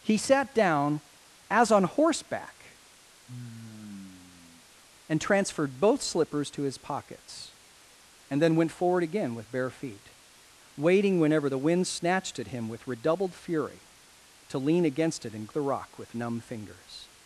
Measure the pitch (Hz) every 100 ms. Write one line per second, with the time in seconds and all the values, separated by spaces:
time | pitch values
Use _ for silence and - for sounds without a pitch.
0 | - 214 - 269 269 220 190 151 147 151
1 | - - - - - 208 226 208 185 -
2 | 320 - - 101 - - - - - -
3 | - - - 123 120 113 113 110 107 98
4 | 95 92 90 87 85 - - - - -
5 | - 156 - 196 185 - 143 127 202 269
6 | - 175 156 147 143 - 139 - - 135
7 | - - - - - - - - - -
8 | - - - 139 165 160 165 - 180 180
9 | 170 196 147 117 104 131 127 - 135 98
10 | - - - - - - - - 156 190
11 | 202 185 151 156 143 135 147 175 180 -
12 | 170 185 - - 104 123 110 113 - 120
13 | 147 175 190 160 - 160 110 90 - -
14 | - - - - - 143 139 170 165 135
15 | 160 - 117 107 107 151 139 117 - -
16 | 101 117 120 117 - 117 101 - - -
17 | - -